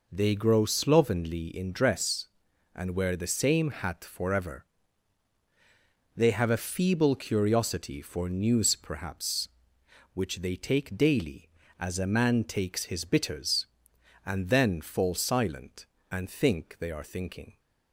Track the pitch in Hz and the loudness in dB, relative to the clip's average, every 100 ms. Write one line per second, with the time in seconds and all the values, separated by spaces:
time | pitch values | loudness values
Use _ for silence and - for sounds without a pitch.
0 | _ 87 104 101 110 110 107 - - 156 | _ 0 0 2 4 4 4 0 4 4
1 | 156 90 82 85 82 - 92 92 127 92 | 6 -2 -2 -6 -6 -6 -6 2 2 2
2 | - - - _ _ _ _ - 92 90 | -4 -6 -10 _ _ _ _ -6 -4 0
3 | 92 90 87 - 127 160 156 - 92 - | 0 0 -4 0 2 2 0 -2 -6 -6
4 | - - 90 98 85 65 _ _ _ _ | -14 -6 -2 0 -2 -12 _ _ _ _
5 | _ _ _ _ _ _ _ _ _ _ | _ _ _ _ _ _ _ _ _ _
6 | _ - 117 101 117 113 - - 180 170 | _ 2 2 4 2 2 -2 0 2 4
7 | 151 131 - 107 104 113 110 87 - 71 | 4 2 0 2 4 2 2 -6 -8 -12
8 | - 87 90 92 110 120 104 - - 76 | -8 -4 -2 0 2 4 2 0 -6 -8
9 | - - - - - _ _ _ _ - | -8 -8 -6 -6 -6 _ _ _ _ -20
10 | _ - 95 - 92 90 - 135 - 98 | _ -6 -6 -4 -6 -6 -2 -2 -2 2
11 | 151 135 76 69 _ _ _ - 92 90 | 4 4 -2 -12 _ _ _ -8 -4 -2
12 | 95 110 120 120 110 - 92 - - 87 | 0 2 4 2 0 -2 -4 -6 -6 -8
13 | - 156 - 76 65 - - _ _ _ | 0 0 0 -6 -2 -2 -4 _ _ _
14 | _ _ - 98 92 131 120 85 - - | _ _ -4 -4 2 4 4 0 -4 0
15 | 92 90 - 127 104 67 62 - - _ | 0 0 -2 0 0 -4 -14 -20 -20 _
16 | _ 92 92 - 143 85 - - 85 76 | _ -8 -8 0 0 0 -6 -10 -8 -8
17 | - 92 90 - - _ _ _ _ | -8 -8 -8 -10 -18 _ _ _ _